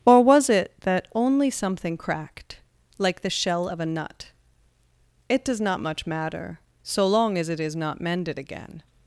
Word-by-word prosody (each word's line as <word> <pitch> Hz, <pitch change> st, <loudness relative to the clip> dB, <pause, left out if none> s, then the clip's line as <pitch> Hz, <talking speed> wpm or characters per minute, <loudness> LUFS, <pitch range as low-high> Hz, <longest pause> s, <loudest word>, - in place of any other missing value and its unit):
Or 245 Hz, 0 st, +11 dB
was 275 Hz, +1 st, +7 dB
it 195 Hz, -6 st, +3 dB
that 185 Hz, -1 st, 0 dB
only 265 Hz, +4 st, +3 dB
something 185 Hz, -7 st, -4 dB
cracked, 155 Hz, -1 st, -8 dB, 0.4 s
like 185 Hz, -3 st, 0 dB
the 195 Hz, -, -4 dB
shell 175 Hz, 0 st, 0 dB
of 175 Hz, -, -8 dB
a 165 Hz, -, -3 dB
nut? 160 Hz, -1 st, -7 dB, 1.0 s
It 260 Hz, +2 st, +1 dB
does 255 Hz, -4 st, -2 dB
not 190 Hz, -4 st, -1 dB
much 155 Hz, -1 st, -5 dB
matter, 160 Hz, 0 st, -6 dB, 0.2 s
so 200 Hz, -2 st, +1 dB
long 215 Hz, -2 st, +3 dB
as 165 Hz, 0 st, -2 dB
it 165 Hz, -1 st, -4 dB
is 155 Hz, 0 st, -4 dB
not 155 Hz, -2 st, -5 dB
mended 170 Hz, -3 st, -4 dB
again. 160 Hz, +5 st, -13 dB
180 Hz, 170 wpm, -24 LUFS, 160-220 Hz, 1.0 s, Or